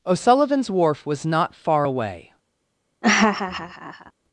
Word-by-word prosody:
O'Sullivan's 255 - +2
Wharf 170 -7 0
was 150 +1 -5
not 160 +2 0
far 150 -3 -1
away. 110 - -5
160 Hz, 85 wpm, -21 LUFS, 145-200 Hz, -, O'Sullivan's